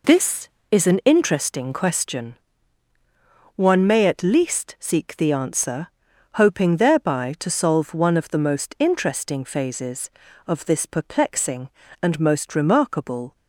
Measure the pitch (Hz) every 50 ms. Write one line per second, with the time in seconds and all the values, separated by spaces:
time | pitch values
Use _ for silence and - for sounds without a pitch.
0 | _ - 311 359 - - - - - _ _ _ _ _ - 202 - 180 180 190
1 | _ 269 311 349 320 - 165 143 - - - 143 123 131 131 - - - - -
2 | - - - 127 117 117 120 _ _ _ _ _ _ _ _ _ _ _ _ _
3 | _ _ _ _ _ _ _ _ _ _ _ - 190 190 185 185 190 196 220 226
4 | 208 180 - - - 180 226 330 349 - - - - - - _ - - - 160
5 | - - - - 165 151 147 135 131 - - - - 135 123 135 175 - _ _
6 | _ _ _ _ _ _ - - 214 208 - - 190 175 170 160 220 269 320 294
7 | _ 170 139 127 123 127 147 _ - 175 - - - 165 156 160 156 - - 160
8 | 170 170 170 165 156 - - 151 147 147 143 139 - - - _ 285 339 359 -
9 | - 165 - - - - 147 135 127 - - 147 135 127 127 - 131 123 123 -
10 | - - _ _ _ - - - _ - 170 - - - 165 - - _ - 165
11 | - _ - 294 302 - - - - - 131 123 127 - _ _ - - - _
12 | - 175 160 147 160 151 151 147 - - - 151 147 156 220 285 277 - - 151
13 | - - 123 120 123 123 _ _ _